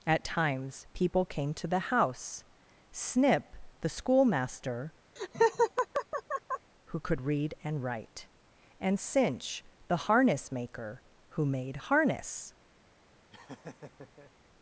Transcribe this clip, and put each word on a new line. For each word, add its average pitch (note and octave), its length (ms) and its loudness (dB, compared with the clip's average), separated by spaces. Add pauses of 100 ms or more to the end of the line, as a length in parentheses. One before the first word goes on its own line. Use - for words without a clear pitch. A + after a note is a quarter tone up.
At D#3+ 180 2
times C3+ 680 -2
people F#3 320 2
came D3 300 -4
to - 120 -8
the F3+ 240 -2
house E3 540 -2 (460)
Snip, - 640 2 (260)
the E3 80 -2
schoolmaster, D3+ 1040 2 (1900)
who - 140 -8
could D#3 220 -2
read D3 440 -2
and D3+ 200 -4
write, A#2+ 440 -8 (520)
and G3 200 0
Cinch, - 680 -2 (240)
the F3 80 2
harness G#3+ 540 4
maker, A#2+ 520 -8 (280)
who D#3 140 0
made C3+ 320 -2
harness. - 760 0 (2000)